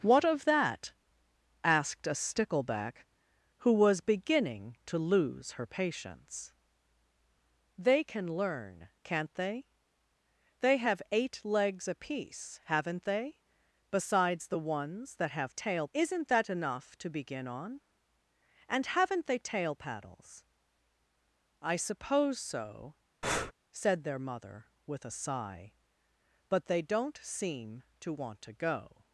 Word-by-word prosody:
"What 250 +9 +8
of 320 -3 +3
that?" 300 -1 +4 0.7
asked - - +4
a - - 0
Stickleback, 140 - -1 0.5
who 245 - +5
was 210 -4 +7
beginning 185 - +1
to 170 - -1
lose 165 -4 +2
her 120 -2 -8
patience. 175 - -6 1.2
"They 255 +11 +6
can 215 - -6
learn, 130 - -4
can't 155 -3 -1
they? 200 +9 -4 0.9
They 260 +2 +6
have 225 -7 +1
eight 230 +2 0
legs 200 -3 +1
apiece, 240 - -7
haven't 170 +3 0
they, 220 - -2 0.5
besides 180 -3 +3
the 185 - -1
ones 160 - -4
that 165 -4 -2
have 135 -3 -3
tail? 170 -8 -2
Isn't 330 0 0
that 225 -4 +5
enough 155 -8 -4
to 180 - -6
begin 135 -5 -7
on? 195 - -9 0.9
And 260 +1 +1
haven't 370 -2 +3
they 255 -2 +1
tail 175 -9 -2
paddles?" - - -12 1.2
"I 165 - +1
suppose 260 - +1
so," 115 +6 -7 0.8
said 190 - +1
their 145 -4 -4
mother, 115 -5 -10 0.2
with 145 -3 -8
a 115 - -7
sigh, 105 - -6 0.7
"but 190 -1 +2
they 175 -2 +2
don't 225 - -1
seem 130 - -6 0.2
to 165 - -5
want 130 -8 -8
to 110 - -14
go. 155 +2 -4
180 Hz, 120 wpm, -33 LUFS, 140-225 Hz, 1.2 s, What